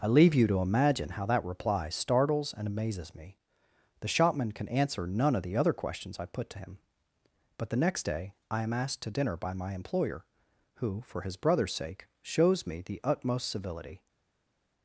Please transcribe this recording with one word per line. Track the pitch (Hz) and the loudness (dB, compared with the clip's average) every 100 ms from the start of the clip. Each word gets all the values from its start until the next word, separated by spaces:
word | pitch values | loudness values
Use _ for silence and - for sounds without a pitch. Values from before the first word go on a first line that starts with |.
"I | 104 | 6
leave | 131 170 | 8 8
you | 143 110 | 8 6
to | 95 | 4
imagine | 92 113 147 135 78 | 2 4 4 2 -4
how | 95 101 | -4 0
that | 120 | 0
reply | 90 90 110 98 80 | 0 -4 0 0 -2
startles | - - 127 143 151 143 | -8 2 2 4 0 -4
and | - | -6
amazes | 107 104 110 95 80 | -4 -2 -2 -4 -8
me. | - 80 - _ _ _ _ _ _ | -14 -18 -20 _ _ _ _ _ _
The | 110 | -4
shopman | - 165 147 113 | 2 2 2 -4
can | - 101 | -4 -2
answer | 123 143 - | 0 0 -2
none | 90 101 147 | -2 2 2
of | 113 | 2
the | 87 | 0
other | 104 160 | 0 0
questions | - - 87 90 - | 0 -4 -6 -10 -10
I | |
put | 87 - 117 | -8 -8 -8
to | - | -10
him; | - 95 _ _ _ _ _ _ _ - | -14 -16 _ _ _ _ _ _ _ -10
but | - | -2
the | 117 | 2
next | 170 185 | 2 0
day | - 78 98 _ _ | -2 -4 -6 _ _
I | 110 | -2
am | 113 | 0
asked | 120 131 - | -2 -4 -6
to | 117 | -6
dinner | 104 139 82 | -2 -2 -2
by | 90 | -4
my | 95 92 | -4 -4
employer | 95 90 185 127 71 _ _ _ _ _ | -6 -4 -2 -2 -4 _ _ _ _ _
(who, | _ 117 98 | _ -4 -4
for | - 90 | -6 -6
his | 92 90 | -6 -2
brother's | 151 170 101 | 2 2 0
sake, | - 78 98 - _ | -4 -8 -12 -18 _
shows | - - 175 185 - | -4 4 4 4 -4
me | 80 | -8
the | 90 101 | -8 -4
utmost | 135 147 123 123 - | -2 -2 -2 -2 -4
civility). | 110 95 82 69 - _ _ _ _ _ _ _ _ | -6 -6 -8 -10 -16 _ _ _ _ _ _ _ _